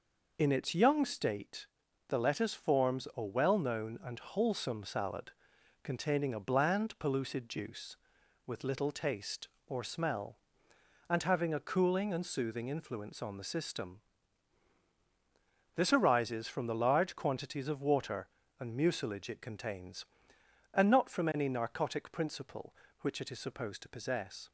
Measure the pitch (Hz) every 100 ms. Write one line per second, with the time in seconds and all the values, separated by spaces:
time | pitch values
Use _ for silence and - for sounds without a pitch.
0 | _ _ _ - 147 131 - 165 240 302
1 | 277 - 127 104 - - - _ _ _
2 | - 131 120 147 226 - - 139 127 131
3 | - - 104 110 156 208 135 113 110 113
4 | 143 117 - 190 233 196 - 110 98 120
5 | 98 90 - - _ _ _ _ - 127
6 | 151 147 143 110 98 131 156 202 220 -
7 | 151 135 131 139 120 - 104 - - -
8 | _ _ _ _ - 117 127 131 143 -
9 | 151 107 - - - _ _ 127 117 -
10 | 165 110 101 - _ _ _ _ _ _
11 | _ 170 170 175 170 151 - 185 180 185
12 | 208 175 175 - 117 113 120 156 - 113
13 | 104 - 113 101 95 165 - - 92 95
14 | _ _ _ _ _ _ _ _ _ _
15 | _ _ _ _ _ _ _ - 185 277
16 | 175 120 110 113 117 - 117 113 120 147
17 | 185 - 151 131 139 147 135 143 139 139
18 | - 98 - _ _ _ 120 120 165 -
19 | 120 101 - 113 - 107 113 98 92 92
20 | - _ _ _ _ _ _ - 196 254
21 | - - 165 147 143 127 117 - 151 151
22 | - - 156 - 131 - - _ - _
23 | 143 - 131 120 131 - 113 - - 117
24 | 127 127 98 - -